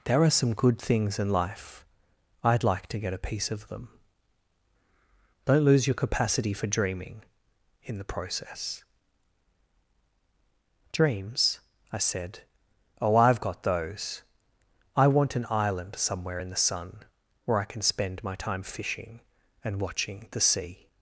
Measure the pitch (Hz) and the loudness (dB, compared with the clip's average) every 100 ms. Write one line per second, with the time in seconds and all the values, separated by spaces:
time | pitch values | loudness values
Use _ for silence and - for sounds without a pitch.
0 | - 131 160 - 123 110 127 120 - 113 | 2 4 6 4 2 4 4 4 0 0
1 | 104 101 101 95 87 - - - _ _ | 2 -2 0 2 0 -6 -16 -20 _ _
2 | _ _ _ _ 120 117 117 92 - 104 | _ _ _ _ 2 4 4 2 -4 -6
3 | 101 92 - 107 - 107 - 101 120 - | -4 -4 -6 -4 -4 -6 -8 -12 -12 -20
4 | _ _ _ _ _ _ _ _ _ _ | _ _ _ _ _ _ _ _ _ _
5 | _ _ _ _ - 147 143 139 123 123 | _ _ _ _ 2 4 8 6 4 0
6 | - - 110 - 107 98 104 104 95 92 | 0 0 2 0 -2 -2 -2 0 0 -2
7 | 87 107 - _ _ _ _ _ - 104 | -10 -14 -20 _ _ _ _ _ -10 -10
8 | 98 - 92 - - - - - _ _ | -6 -8 -6 -8 -10 -12 -10 -10 _ _
9 | _ _ _ _ _ _ _ _ _ _ | _ _ _ _ _ _ _ _ _ _
10 | _ _ _ _ _ _ _ _ _ - | _ _ _ _ _ _ _ _ _ 2
11 | 156 104 98 127 - - _ _ _ 110 | 2 2 -6 -2 -2 -2 _ _ _ -4
12 | - 95 90 - _ _ _ _ _ _ | -4 -4 -8 -12 _ _ _ _ _ _
13 | 110 113 120 120 107 104 - 87 80 101 | 4 6 6 4 -2 -2 -2 0 -2 -8
14 | - - _ _ _ _ _ _ _ - | -10 -10 _ _ _ _ _ _ _ 4
15 | 143 139 143 127 117 107 104 92 92 - | 6 6 2 -2 -2 0 0 -2 -6 -6
16 | - 95 90 90 92 92 - 90 87 104 | -4 -4 -6 -6 -6 -2 -2 -2 -8 -16
17 | - _ _ _ - 110 98 110 - - | -20 _ _ _ -2 0 0 -2 -2 -2
18 | 98 92 101 92 - 95 95 - - - | -4 -4 -6 -6 -4 -4 -6 -8 -8 -8
19 | - 113 _ _ _ _ 113 101 95 - | -10 -18 _ _ _ _ -6 -4 -4 -4
20 | - 98 113 110 - 98 85 92 _ _ | -6 -8 -10 -2 0 0 -6 -14 _ _